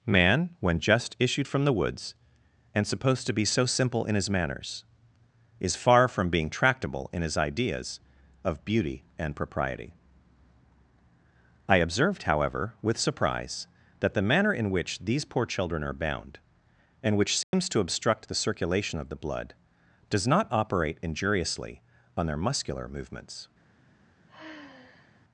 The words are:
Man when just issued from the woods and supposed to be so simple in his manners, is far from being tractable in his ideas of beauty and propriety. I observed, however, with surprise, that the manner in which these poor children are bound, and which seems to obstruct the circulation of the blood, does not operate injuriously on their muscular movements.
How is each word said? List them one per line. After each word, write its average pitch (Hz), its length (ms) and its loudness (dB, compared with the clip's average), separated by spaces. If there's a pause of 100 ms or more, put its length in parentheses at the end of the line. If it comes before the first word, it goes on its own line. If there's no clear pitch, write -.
Man 107 440 4 (100)
when 85 200 2
just - 400 2
issued 127 280 0
from 139 180 0
the 143 80 4
woods 65 420 -2 (580)
and 104 140 0
supposed 131 400 0
to - 60 -2
be 107 120 2
so 127 220 2
simple 123 380 0
in 107 100 0
his 101 160 0
manners, 85 540 -4 (760)
is 92 160 -2
far 123 320 6
from 92 220 0
being 80 200 2
tractable 73 640 -2
in 87 100 -4
his 80 160 -2
ideas 76 640 -2 (460)
of - 180 -4
beauty 92 400 -2 (160)
and 76 160 -4
propriety. 69 580 -6 (1700)
I 98 100 8
observed, 95 460 2
however, 76 580 0
with 110 160 0
surprise, 67 680 -4 (320)
that 98 140 0
the 104 80 0
manner 175 320 2
in 107 180 -2
which 90 280 -2
these 120 260 -2
poor 120 200 -2
children 82 380 -4
are 71 100 -4
bound, 71 460 -6 (640)
and 104 140 2
which 101 200 2
seems - 320 -2
to 117 120 2
obstruct - 480 -2
the 95 60 -4
circulation 95 680 -2
of 69 80 -10
the 76 80 -8
blood, 65 360 -6 (560)
does 98 160 0
not 165 240 4
operate 95 520 0
injuriously 80 800 -2 (340)
on 90 100 0
their 76 120 -2
muscular 78 500 -4
movements. 65 600 -12 (1800)